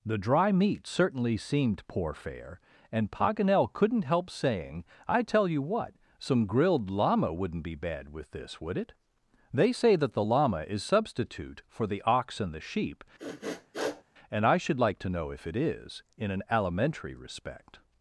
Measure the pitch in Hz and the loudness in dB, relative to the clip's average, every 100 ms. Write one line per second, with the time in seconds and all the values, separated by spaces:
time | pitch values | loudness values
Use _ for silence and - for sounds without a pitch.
0 | 107 110 98 147 202 185 202 139 - - | -2 -2 2 4 4 4 4 0 -4 2
1 | 180 131 120 110 - 143 131 95 - 104 | 2 2 0 0 0 2 2 0 -4 -4
2 | 80 - - 62 62 90 _ _ _ 113 | -4 -6 -10 -12 -14 -18 _ _ _ -2
3 | 107 - 202 220 190 190 120 - 214 240 | -2 2 0 2 4 4 2 2 2 2
4 | 135 170 180 - 143 98 69 80 - - | 0 0 -2 -2 -2 -2 -6 -10 -12 -14
5 | - 233 233 214 190 151 139 226 - _ | -2 0 2 2 2 0 -2 -4 -6 _
6 | _ _ - 127 101 117 180 160 95 98 | _ _ 0 2 4 4 4 4 0 2
7 | 127 226 110 82 95 82 80 80 85 76 | 2 4 0 0 -4 -4 -6 -6 -6 -6
8 | 69 76 76 - 62 - 80 135 233 - | -8 -12 -10 -12 -12 -8 -4 -4 -6 -14
9 | _ _ _ _ _ 120 214 240 233 185 | _ _ _ _ _ 2 2 4 4 6
10 | 135 - 104 123 143 80 80 104 - 208 | 2 2 2 4 4 0 -2 -6 2 0
11 | 220 - 110 - 69 69 _ - 107 98 | 0 -4 -6 -6 -12 -14 _ -6 -4 0
12 | - 127 - - 95 78 - 214 - - | 2 2 0 -6 -6 -6 -6 -4 -4 -8
13 | - - - - - - _ - - - | -20 -14 -12 -10 -10 -10 _ -4 -4 -6
14 | _ _ - 107 113 175 - 131 113 90 | _ _ -6 0 2 2 0 2 0 0
15 | 95 87 73 73 85 80 151 62 57 - | -4 -2 -4 -6 -6 -2 -2 -4 -12 -18
16 | _ - 104 95 - 113 92 87 143 151 | _ -8 -4 -4 0 0 0 0 0 -2
17 | 71 65 64 - - - - - _ _ | -12 -12 -16 -14 -14 -16 -20 -20 _ _